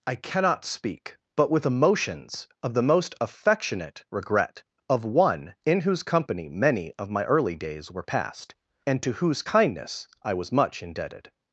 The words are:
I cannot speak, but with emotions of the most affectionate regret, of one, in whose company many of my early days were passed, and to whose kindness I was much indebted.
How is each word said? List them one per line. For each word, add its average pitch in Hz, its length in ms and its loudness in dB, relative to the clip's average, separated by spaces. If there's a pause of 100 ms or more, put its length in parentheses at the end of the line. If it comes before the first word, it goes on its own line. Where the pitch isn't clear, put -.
I 127 80 -2
cannot - 500 0
speak, - 520 -10 (180)
but 147 160 4
with 156 160 2
emotions 127 800 0 (160)
of 123 100 -4
the 120 80 4
most 160 400 4
affectionate 113 880 -2
regret, 101 540 0 (260)
of 120 160 2
one, 110 480 2 (100)
in 175 180 2
whose 175 200 0
company 90 480 -2
many 104 480 0
of 101 140 -8
my 101 140 0
early 127 300 2
days 76 360 -10
were 90 100 -8
passed, - 540 -6 (320)
and 131 160 0
to 127 160 -4
whose 165 240 0
kindness 127 680 0 (160)
I 101 120 -2
was 90 180 -4
much 131 300 2
indebted. 85 500 -10 (200)